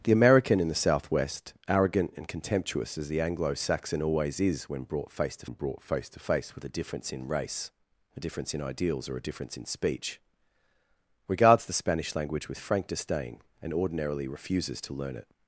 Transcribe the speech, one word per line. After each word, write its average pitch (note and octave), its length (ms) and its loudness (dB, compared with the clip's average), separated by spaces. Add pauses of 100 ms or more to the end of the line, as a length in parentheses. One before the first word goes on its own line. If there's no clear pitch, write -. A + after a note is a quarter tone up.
The A#2 80 4
American A#2+ 480 8
in E2+ 80 2
the D#2+ 60 0
Southwest, D2 800 0 (140)
arrogant F#2+ 500 2
and D#2 100 -10
contemptuous E2+ 720 -2
as D2+ 100 -6
the D#2 140 0
Anglo D#2+ 320 0
Saxon D#2 480 -2
always D2+ 380 0
is F2 280 0
when C#2 140 -6
brought C#2+ 300 -6
face - 240 -4
to - 160 -18
brought C2+ 320 -6
face - 260 -4
to - 100 -18
face - 380 -2
with - 80 -12
a C2+ 100 -10
difference - 380 -6
in C2 160 -8
race, C#2+ 420 -6 (460)
a - 40 -10
difference D#2 360 -6
in D2 60 -4
ideals, C#2 460 -2
or C2 80 -6
a B1+ 60 -8
difference - 340 -8
in B1 100 -12
speech, - 540 -4 (1080)
regards A2+ 380 8
the F2+ 60 -8
Spanish D#2+ 440 -2
language D2+ 320 -4
with C#2 100 -10
frank G2+ 300 -2
disdain C2 500 -4 (240)
and D#2+ 100 -6
ordinarily D2+ 540 -2
refuses C#2+ 540 -4
to - 140 -10
learn C2+ 200 -6
it. A1+ 140 -12 (200)